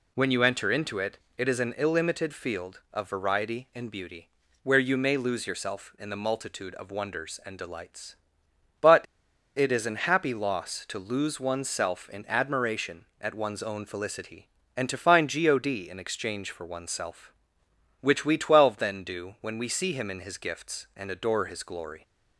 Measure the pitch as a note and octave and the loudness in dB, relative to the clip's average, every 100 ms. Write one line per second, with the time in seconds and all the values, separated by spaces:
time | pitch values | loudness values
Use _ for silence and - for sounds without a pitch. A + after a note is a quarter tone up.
0 | _ - C3+ B2+ B2 B2 G2 C3 D#3 G2+ | _ 0 2 4 4 4 0 0 -2 -4
1 | F#2+ - _ - B2+ B2 A#2 - D3+ E3 | -4 -6 _ -2 0 2 -2 0 2 2
2 | E3+ E3+ D#3+ - C3+ F#2+ F#2 - _ G#2+ | 2 0 -4 -4 -4 -4 -6 -14 _ -8
3 | G2+ G2 G2 G2+ G#2+ A#2 C3 A#2+ A#2+ G2+ | -4 -2 2 2 0 -6 -8 -10 -8 -8
4 | F2 E2+ - _ _ _ C3 C3+ B2+ C3 | -10 -14 -18 _ _ _ 4 4 6 2
5 | C#3 C#3+ B2 A#2+ G#2 F2+ G2 G2 - _ | 2 2 0 -2 -4 -6 -6 -8 -12 _
6 | G#2 G2+ G#2+ A2 G#2+ - F#2+ - F#2+ G2+ | -10 -4 -2 -2 -4 -10 -12 -12 -8 -6
7 | G2+ F2 D#2+ - - F#2+ F2 E2+ F2 - | -6 -6 -10 -12 -14 -12 -10 -10 -14 -16
8 | - - _ _ _ _ _ _ D#3 D3 | -18 -20 _ _ _ _ _ _ 8 8
9 | - _ _ _ _ - C#3 B2 A2+ G#2+ | 6 _ _ _ _ 0 2 2 0 -4
10 | - F#3 D3 A2+ G2+ F#2 - - - G#2 | 2 2 2 -2 0 -2 -4 -12 -8 -10
11 | F#2+ B2+ D3+ D3 C3 C3 C3+ - G2 F2+ | -4 -2 -2 -2 -2 -2 -4 -2 -2 -2
12 | - G2+ G#2 A2+ C3+ C3+ A#2+ A2 - E2 | -8 -14 -2 -2 0 0 0 -2 -6 -10
13 | _ _ G#2+ G#2 G#2+ G2+ A2 G#2+ G#2 G#2 | _ _ -8 -4 -4 -4 -6 -6 -6 -6
14 | G2+ - F2+ E2+ _ _ _ - B2+ C3 | -4 -6 -12 -18 _ _ _ -4 -4 2
15 | E3+ E3+ D3 C#3+ E3 C#3 C#3 A#2+ E2+ F#2 | 6 6 6 2 4 4 2 -4 -6 -12
16 | F2 - A2+ G#2 F#2+ - E2+ F2 E2+ - | -8 -6 -4 -6 -8 -12 -10 -10 -8 -8
17 | E2+ - - _ _ _ _ _ _ _ | -8 -10 -20 _ _ _ _ _ _ _
18 | C3 C#3 C#3+ D#3 - D3+ C3+ G#2+ G#2+ G2 | 4 4 4 0 8 10 10 6 -2 -2
19 | F2+ F2+ F2+ - A2 A2 A#2+ - F#3 C3+ | -8 -8 -10 -10 -8 -6 -4 -2 -2 -2
20 | G#2+ F#2 F#2 F#2 F2+ E2 - - - - | -6 -6 -10 -8 -8 -8 -10 -12 -12 -12
21 | G2 F2+ A#2 A2 F#2+ F2+ - F2 D#2 D#2 | -10 -4 0 2 0 -6 -10 -8 -8 -12
22 | _ _ _ | _ _ _